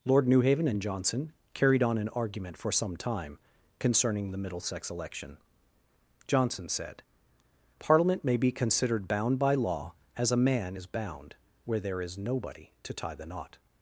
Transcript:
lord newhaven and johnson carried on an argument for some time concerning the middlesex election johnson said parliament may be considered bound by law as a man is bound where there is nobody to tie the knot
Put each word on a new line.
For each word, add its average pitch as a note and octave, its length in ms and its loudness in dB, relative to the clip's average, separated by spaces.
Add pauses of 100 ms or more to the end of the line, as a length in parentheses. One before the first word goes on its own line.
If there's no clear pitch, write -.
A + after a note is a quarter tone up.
lord C3 240 4
newhaven C3 400 6
and G#2 140 0
johnson G#2 500 -2 (220)
carried C3+ 300 6
on A#2 160 2
an G#2+ 100 -2
argument G2+ 480 -4
for G#2+ 140 -2
some F#2+ 260 -2
time E2 400 -4 (400)
concerning G#2 540 0
the F#2+ 60 -4
middlesex F#2 520 -6
election D#2 480 -8 (880)
johnson B2 440 0
said - 320 -8 (800)
parliament F3 440 4
may B2 140 2
be B2+ 120 4
considered A2+ 580 0
bound A2 300 0
by C#3 160 2
law E2+ 400 -2 (220)
as B2 160 0
a A#2+ 60 2
man A#2 400 0
is F#2 100 -10
bound D#2+ 480 -8 (300)
where A2+ 160 -2
there F#2 200 -4
is F2+ 160 -6
nobody G2+ 560 -6 (120)
to - 100 -10
tie D#2+ 220 -6
the D2+ 100 -12
knot E2+ 320 -10 (240)